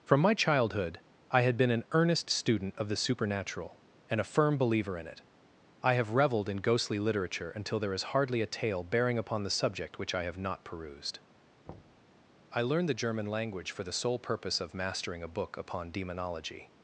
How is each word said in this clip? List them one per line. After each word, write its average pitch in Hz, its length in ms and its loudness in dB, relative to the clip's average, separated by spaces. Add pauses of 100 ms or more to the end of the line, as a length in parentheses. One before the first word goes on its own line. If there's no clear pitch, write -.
From 143 160 8
my 190 140 6
childhood 107 640 2 (300)
I 127 120 6
had 123 140 4
been 123 160 4
an 117 200 0
earnest 165 380 2
student 98 480 0
of 104 120 -4
the 104 80 0
supernatural, 101 800 -2 (300)
and 110 100 2
a 101 60 0
firm 151 320 4
believer 110 400 2
in 80 100 -10
it. - 160 -14 (580)
I 127 120 4
have 117 220 0
reveled 120 340 4
in 98 80 -4
ghostly 117 420 0
literature 101 520 -2
until 107 280 -4
there 101 140 -2
is - 180 -4
hardly 127 300 2
a 104 60 0
tale 98 360 -2
bearing 120 340 2
upon 107 260 -2
the 98 60 -4
subject 92 500 -2
which 98 140 -4
I 90 100 -2
have 85 140 -4
not 95 280 -4
perused. 76 540 -10 (1300)
I 120 120 0
learned 156 260 2
the 131 60 2
German 110 320 -2
language 104 440 -4
for - 120 -8
the 90 100 -6
sole 123 240 0
purpose 104 420 -2
of 87 140 -6
mastering 92 480 -4
a 82 80 -6
book 87 280 -6
upon 85 340 -8
demonology. 90 800 -6 (140)